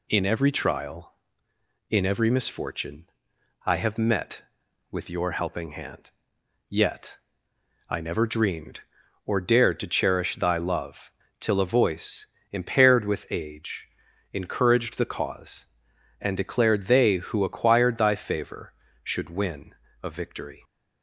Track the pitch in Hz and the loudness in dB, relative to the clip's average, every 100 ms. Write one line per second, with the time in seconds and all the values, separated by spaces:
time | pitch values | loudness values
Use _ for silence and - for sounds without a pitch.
0 | _ 104 95 110 139 139 90 71 71 82 | _ 2 2 2 2 2 0 0 -4 -10
1 | - _ _ _ _ _ _ _ _ 104 | -14 _ _ _ _ _ _ _ _ 0
2 | 95 101 113 127 - - 71 - 73 73 | 0 2 2 2 -2 -6 -8 -8 -10 -12
3 | 82 _ _ _ _ _ - 87 107 107 | -20 _ _ _ _ _ -2 0 0 0
4 | 113 101 - - _ _ _ _ _ 90 | 0 0 -2 -14 _ _ _ _ _ -8
5 | - 87 90 85 87 87 80 80 71 - | -6 -4 -4 -2 -4 -4 -10 -10 -12 -16
6 | - _ _ _ _ _ _ 101 95 - | -20 _ _ _ _ _ _ 2 2 0
7 | - - _ _ _ _ _ _ _ 85 | -16 -18 _ _ _ _ _ _ _ -6
8 | 82 85 113 113 107 80 80 - - _ | -2 0 0 2 0 0 -10 -16 -20 _
9 | _ _ - 98 90 117 110 85 90 - | _ _ -2 -2 4 6 6 2 -4 0
10 | 98 92 90 - 90 85 87 85 69 - | 2 2 -2 0 0 0 0 -2 -4 -14
11 | - _ _ _ - 98 92 120 98 78 | -20 _ _ _ -2 0 2 2 2 0
12 | - - - _ _ 98 90 - 131 123 | -8 -10 -12 _ _ -8 -2 6 6 6
13 | 104 101 - 92 76 76 - - - _ | 2 -4 -2 -6 -6 -12 -12 -12 -14 _
14 | _ _ _ 98 92 - 123 120 117 - | _ _ _ -8 -6 2 4 4 0 -4
15 | 120 - 71 - - - - _ _ _ | -4 -2 -6 -6 -14 -16 -18 _ _ _
16 | _ _ 104 95 95 - 113 104 95 127 | _ _ -4 -2 -2 2 2 2 4 4
17 | 117 92 - 107 95 - 117 120 123 117 | 4 2 -2 -2 -2 0 4 4 4 4
18 | 107 104 - 80 73 - - _ _ _ | 2 2 -4 -4 -4 -12 -18 _ _ _
19 | - - 82 87 98 73 69 _ _ _ | -6 -6 -4 -2 -2 -4 -14 _ _ _
20 | 90 78 85 - 73 71 _ _ _ _ | -8 -8 -10 -10 -12 -14 _ _ _ _